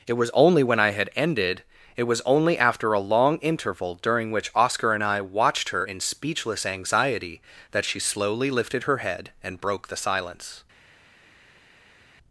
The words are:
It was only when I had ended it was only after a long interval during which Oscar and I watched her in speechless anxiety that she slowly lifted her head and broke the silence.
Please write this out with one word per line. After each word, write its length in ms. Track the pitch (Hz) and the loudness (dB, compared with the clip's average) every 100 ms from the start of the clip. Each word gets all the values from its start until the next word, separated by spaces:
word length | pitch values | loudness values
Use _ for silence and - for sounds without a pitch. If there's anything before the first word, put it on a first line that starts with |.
| - | -4
It 60 | |
was 180 | 120 120 | 0 2
only 300 | 117 160 170 | 6 6 6
when 160 | 123 113 | 4 4
I 120 | 104 | 4
had 180 | 101 101 | 2 -4
ended 480 | - 156 131 90 95 - _ - - | -2 0 0 -2 -4 -10 _ -14 -4
it 60 | |
was 180 | 120 117 | 0 0
only 360 | - 143 160 170 | 4 4 4 4
after 360 | 120 - 113 | 2 2 0
a 80 | 104 | 0
long 360 | 98 110 135 156 | 2 4 4 2
interval 600 | 156 165 107 90 90 85 | -2 -4 -4 -4 -6 -4
during 300 | 113 117 110 | -2 -2 -2
which 180 | 110 - | -4 0
Oscar 380 | 107 123 - 117 | 2 2 2 -2
and 100 | 107 | 0
I 160 | 104 101 | 0 -2
watched 500 | 98 101 131 - - | -2 2 2 2 -4
her 160 | 95 | -4
in 180 | 98 95 | -4 -6
speechless 640 | - - 143 165 117 98 98 | -8 -6 -6 -4 -4 -4 -4
anxiety 760 | 95 90 110 135 104 87 82 - - - | -6 0 0 2 -2 -6 -14 -20 -20 -6
that 160 | 104 - | -4 -4
she 120 | 101 | -4
slowly 520 | - 104 101 113 139 | -4 -2 -2 0 0
lifted 320 | 123 110 131 | 0 -2 -4
her 160 | - 131 | -2 -2
head 340 | 104 87 92 _ | -2 -6 -10 _
and 180 | 95 92 | -12 -6
broke 280 | 98 98 - | -4 -4 -6
the 80 | 92 | -6
silence. 680 | - 95 87 87 - - _ _ _ _ _ _ _ _ _ _ _ _ _ _ _ _ _ | -2 -2 -4 -14 -18 -20 _ _ _ _ _ _ _ _ _ _ _ _ _ _ _ _ _